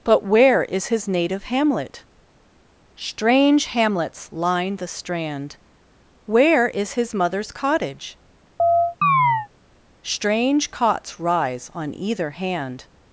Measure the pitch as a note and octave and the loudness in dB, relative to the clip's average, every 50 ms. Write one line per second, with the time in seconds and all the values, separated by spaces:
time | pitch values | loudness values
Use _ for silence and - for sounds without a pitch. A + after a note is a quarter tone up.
0 | _ A#3 A3 - - G3 G#3 A3 C4 C4+ A#3+ F3+ - - - F#3+ - - A#3 A3 | _ 4 4 4 4 2 6 6 6 6 6 4 0 0 -2 -4 -2 -2 -4 -4
1 | - G3+ F#3 F3 E3+ E3+ F#3+ G3 - - A#3+ C4 D4 D4+ B3+ D#3+ C3 - - - | -2 -2 0 0 0 -2 -4 -6 -6 -4 -2 0 2 2 0 0 -4 -6 -10 -20
2 | - _ _ _ _ _ _ _ _ _ _ _ _ _ _ _ _ _ _ - | -20 _ _ _ _ _ _ _ _ _ _ _ _ _ _ _ _ _ _ -14
3 | - - - - G#3+ A3+ B3 C4+ C#4 C#4+ C#4+ D4 - - - B3 A3+ G#3+ G3+ F3 | -12 -12 -8 -2 2 4 4 6 6 6 4 4 2 0 0 0 0 2 2 0
4 | D#3 - - - - - - D#3+ E3+ F3+ F3+ F3+ F3+ F#3+ G3+ F#3+ F#3 F3 - - | -2 -4 -6 -14 -20 -12 -6 -2 0 0 0 0 -2 -4 -4 -6 -8 -10 -10 -12
5 | - - F3+ E3+ D#3+ D3+ D3 C#3 C#3 D3 - _ _ _ _ _ _ _ _ _ | -8 -6 -4 -4 -4 -6 -6 -8 -8 -10 -14 _ _ _ _ _ _ _ _ _
6 | _ _ _ _ _ - G#3 A3+ C#4 D#4+ E4 B3+ A#3+ A#3 - G3 G3+ G3 - A#3+ | _ _ _ _ _ 0 4 4 6 6 6 4 2 2 0 -4 -6 -4 -2 -4
7 | A#3+ A3+ - G3+ F3+ E3+ F3+ G3 G#3+ - - - - C4+ D4+ E4 - C#3 C#3 C#3 | -4 -2 0 0 0 0 0 -4 -6 -8 -8 -4 -2 0 0 0 -2 -4 -8 -10
8 | - - - _ _ _ _ _ _ _ _ - E5+ E5+ E5+ E5+ F5 F5 F5 _ | -16 -18 -18 _ _ _ _ _ _ _ _ 0 2 2 4 2 2 0 -2 _
9 | C6+ C6+ C6+ C6 A#5 A#5+ A#5 A5 G#5+ - _ _ _ _ _ _ _ _ _ _ | 0 2 2 4 2 2 0 -2 -4 -10 _ _ _ _ _ _ _ _ _ _
10 | - - - - - G#3 G#3+ A3+ A#3+ C4 C#4+ D4 - - - - B3 A3 G3 - | -10 -8 -8 -4 -2 0 0 0 2 2 2 0 0 -2 -4 0 0 0 0 -2
11 | - - - - E3 E3+ F3 E3+ D3+ B2+ B2+ B2 - - - F3 D#3 D3 - - | -6 -14 -12 -6 -2 0 0 0 0 -2 -4 -8 -12 -14 -10 -8 -8 -8 -8 -6
12 | F#3 G#3 A3+ G3 E3+ D3 C#3+ E3+ F#3+ F#3 F#3 D#3+ C#3 C3 B2+ B2+ - _ _ _ | -6 -4 -4 -4 -4 -6 -6 -6 -6 -4 -4 -4 -6 -8 -10 -12 -16 _ _ _
13 | _ _ | _ _